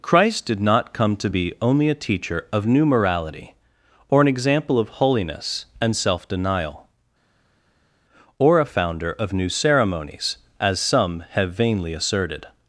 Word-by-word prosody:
Christ 215 +5 +4
did 115 -4 -2
not 105 +3 +2
come 105 -2 +1
to 105 +1 -3
be 90 -3 -2
only 140 +6 +3
a 150 - +1
teacher 95 - -4
of 105 -1 -1
new 135 +7 +4
morality, 90 - 0 0.5
or 140 +1 +6
an 145 - +6
example 140 +1 +1
of 110 0 -1
holiness 115 - -2
and 115 -1 0
self 95 -5 -1
denial, 95 -5 -4 1.5
or 160 +5 +6
a 150 - +2
founder 85 -1 -3
of 105 -4 -5
new 95 -1 -2
ceremonies, 95 - 0 0.2
as 95 -2 +1
some 85 -2 +1
have 95 -3 -1
vainly 100 -6 -1
asserted. 80 - -3
105 Hz, 145 wpm, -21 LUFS, 90-135 Hz, 1.5 s, or